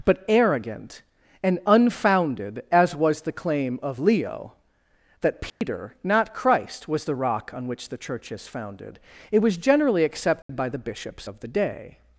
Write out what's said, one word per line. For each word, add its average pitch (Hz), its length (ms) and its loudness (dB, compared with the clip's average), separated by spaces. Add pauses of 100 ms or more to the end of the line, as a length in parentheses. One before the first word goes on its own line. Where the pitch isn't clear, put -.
But - 220 2
arrogant 135 760 0 (400)
and 185 220 2
unfounded 180 1040 2
as 175 240 6
was 156 260 2
the 160 100 -6
claim 139 500 -4
of 131 200 -6
Leo, 151 540 0 (680)
that - 200 0
Peter, 107 520 -8 (100)
not 208 300 0
Christ, - 540 -2
was 151 180 -4
the 147 120 -2
rock 123 380 -2
on 127 140 -8
which 123 220 -8
the 127 80 -10
Church - 340 -10
is 104 160 -12
founded, 104 520 -12 (320)
it 214 80 6
was 196 180 2
generally 262 460 4
accepted 151 520 -2
by 131 140 -4
the 127 100 -8
bishops - 500 -10
of 101 140 -14
the 117 80 -12
day. 127 500 -6 (200)